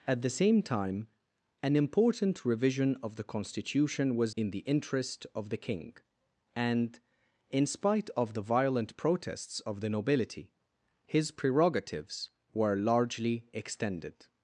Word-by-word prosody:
At 130 -2 +1
the 130 - +1
same 200 - +5
time 100 - -3 0.6
an 140 +1 +3
important 200 - +3
revision 130 +3 +2
of 110 -1 -7
the 110 - -7
constitution 125 +7 0
was 115 -2 +1
in 110 -2 -1
the 100 - -6
interest 135 -1 -1
of 105 -1 -6
the - - -3
King, - - -7 0.6
and, 120 -1 0 0.5
in 135 +1 +3
spite 205 +7 +1
of 120 -3 0
the 110 - -3
violent 120 +1 +1
protests 175 +3 -2
of 105 -3 -7
the 110 0 -2
nobility, 120 +7 0 0.5
his 155 0 +1
prerogatives 145 - +1 0.2
were 105 -2 +2
largely 115 +2 +1
extended. 105 -5 -6
120 Hz, 135 wpm, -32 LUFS, 110-145 Hz, 0.6 s, same